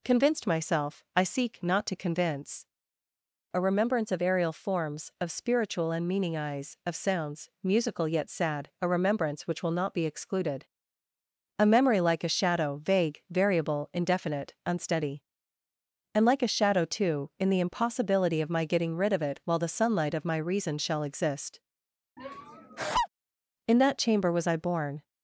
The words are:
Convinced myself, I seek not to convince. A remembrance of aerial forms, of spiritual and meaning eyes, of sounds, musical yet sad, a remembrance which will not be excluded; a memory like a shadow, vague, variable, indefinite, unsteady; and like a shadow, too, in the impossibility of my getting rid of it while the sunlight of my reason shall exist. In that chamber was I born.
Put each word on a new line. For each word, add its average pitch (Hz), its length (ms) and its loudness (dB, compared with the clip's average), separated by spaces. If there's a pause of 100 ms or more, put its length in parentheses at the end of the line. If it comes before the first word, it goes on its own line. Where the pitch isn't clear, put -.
Convinced 262 440 2
myself, 160 560 -2 (120)
I 185 80 4
seek 247 380 -4
not 185 240 0
to 190 100 -6
convince. 165 680 -4 (880)
A 180 80 0
remembrance 208 520 2
of 175 100 0
aerial 180 300 2
forms, 160 580 -4 (100)
of 170 120 -4
spiritual 220 580 0
and 165 160 -2
meaning 180 300 0
eyes, 143 400 -6 (100)
of 170 80 -4
sounds, 160 560 -4 (140)
musical 190 420 2
yet 160 240 -2
sad, 151 400 -4 (100)
a 175 80 0
remembrance 180 600 0
which 170 160 -4
will 165 80 0
not 175 220 -2
be 165 120 0
excluded; 156 600 -4 (920)
a 214 80 6
memory 226 340 6
like 170 220 2
a 170 60 -2
shadow, 160 520 0
vague, 170 500 0
variable, 165 640 0
indefinite, 170 600 -2 (100)
unsteady; 160 600 -4 (880)
and 214 100 4
like 262 200 4
a 220 40 0
shadow, 202 360 2
too, 160 460 -2 (100)
in 190 100 2
the 190 80 4
impossibility 185 840 0
of 156 100 -2
my 165 140 0
getting 165 300 0
rid 196 180 0
of 165 100 0
it 143 220 -4
while 170 140 0
the 165 80 0
sunlight 170 480 0
of 156 100 -4
my 165 120 -2
reason 165 420 -2
shall 151 240 -4
exist. 143 580 -4 (2000)
In 233 100 4
that 269 220 4
chamber 202 320 2
was 170 160 0
I 165 80 2
born. 156 480 -4 (200)